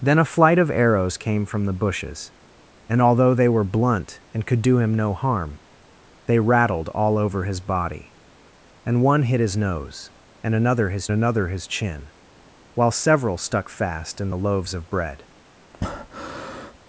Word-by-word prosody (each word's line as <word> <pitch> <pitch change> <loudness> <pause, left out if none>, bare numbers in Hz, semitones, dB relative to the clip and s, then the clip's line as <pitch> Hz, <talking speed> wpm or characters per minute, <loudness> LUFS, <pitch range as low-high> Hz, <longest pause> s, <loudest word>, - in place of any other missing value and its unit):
Then 140 +4 +4
a 165 - +6
flight 160 +3 +5
of 175 -4 +4
arrows 105 -6 +2
came 105 -2 -2
from 105 0 -4
the 100 - -2
bushes, 95 -1 -5 0.6
and 115 +2 +2
although 125 +1 +5
they 125 -1 +4
were 115 -3 +3
blunt 110 -1 -1
and 110 -1 -5
could 120 -4 0
do 125 0 +4
him 110 -2 +1
no 105 -2 0
harm, 95 - -3 0.7
they 115 -1 +3
rattled 115 -7 +2
all 105 0 0
over 100 -2 -2
his 95 -1 -5
body; 90 -5 -5 0.7
and 120 +1 +1
one 145 +2 +4
hit 125 0 +1
his 110 -4 0
nose, 90 -10 -5 0.3
and 110 0 -1
another 115 -2 +2
his 95 0 -5
another 110 -2 +1
his 90 -2 -7
chin, 80 -9 -6 0.6
while 120 -1 +3
several 125 - +2
stuck - - -3
fast 80 0 -6
in 100 -2 -4
the 90 - -5
loaves 95 -1 -2
of 85 -1 -10
bread. - - -6
110 Hz, 165 wpm, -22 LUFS, 95-120 Hz, 0.7 s, a